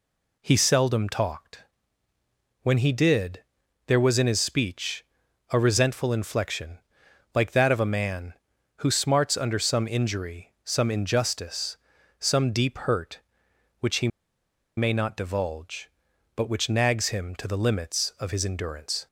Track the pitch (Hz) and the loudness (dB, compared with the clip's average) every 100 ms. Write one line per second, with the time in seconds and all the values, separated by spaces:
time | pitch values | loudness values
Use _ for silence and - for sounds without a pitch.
0 | _ _ _ _ - 135 - 135 131 117 | _ _ _ _ 2 4 6 4 2 0
1 | 104 - 98 80 _ - _ _ _ _ | -2 -2 -2 -4 _ -20 _ _ _ _
2 | _ _ _ _ _ _ 127 127 143 123 | _ _ _ _ _ _ 2 4 2 2
3 | 160 135 90 90 _ _ _ _ - 123 | 4 4 0 -10 _ _ _ _ 2 4
4 | 127 120 123 107 - 143 104 - - - | 6 4 2 0 0 -2 -2 -6 -10 -10
5 | _ _ _ _ _ 123 120 110 127 - | _ _ _ _ _ 4 4 4 2 0
6 | 127 113 104 117 101 - 80 90 _ _ | -2 -2 -2 -4 -4 -8 -10 -16 _ _
7 | _ _ _ 120 113 131 131 120 104 104 | _ _ _ -2 2 2 2 2 0 0
8 | 101 92 87 - _ _ _ _ 143 - | -4 -6 -10 -16 _ _ _ _ -2 0
9 | - 139 139 - 123 110 - 120 113 120 | 2 2 2 -2 -2 0 0 0 0 0
10 | 117 101 87 87 - _ - - 117 107 | 0 -2 -6 -10 -18 _ -6 -2 0 0
11 | 98 120 123 - 85 - - - _ _ | 0 0 0 -6 -8 -8 -8 -10 _ _
12 | _ _ - 139 135 113 127 - - 104 | _ _ 0 2 2 0 0 -2 -2 -2
13 | 85 - _ _ _ _ _ _ 120 - | -4 -18 _ _ _ _ _ _ -4 0
14 | 120 _ _ _ _ _ _ - 117 110 | -2 _ _ _ _ _ _ -2 0 0
15 | 110 107 92 98 90 78 82 - - _ | -2 -4 -4 -2 -2 -6 -12 -16 -16 _
16 | _ _ _ - 113 110 - 110 120 113 | _ _ _ -6 -4 -2 0 2 2 2
17 | - 104 90 90 98 98 117 101 82 - | -2 -4 -6 -8 -6 0 0 0 -4 -6
18 | - _ 101 98 98 90 87 76 76 - | -6 _ -6 -4 -4 -4 -8 -10 -8 -8
19 | - | -8